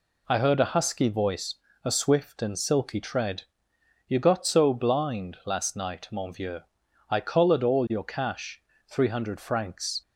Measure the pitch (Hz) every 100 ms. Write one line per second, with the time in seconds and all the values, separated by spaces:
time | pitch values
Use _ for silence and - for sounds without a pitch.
0 | _ _ - 120 135 139 123 170 - -
1 | 123 107 104 92 - - _ _ 127 -
2 | - 143 - - 107 98 - 143 120 104
3 | - 127 107 92 - _ _ _ _ _
4 | _ 131 165 180 - 160 147 127 120 135
5 | 151 110 92 - - 95 - 104 92 87
6 | - 101 92 90 92 85 _ _ _ _
7 | _ 107 - 170 175 151 123 135 120 110
8 | - - 127 - - - _ _ _ -
9 | 123 117 107 98 - 120 98 - - -
10 | _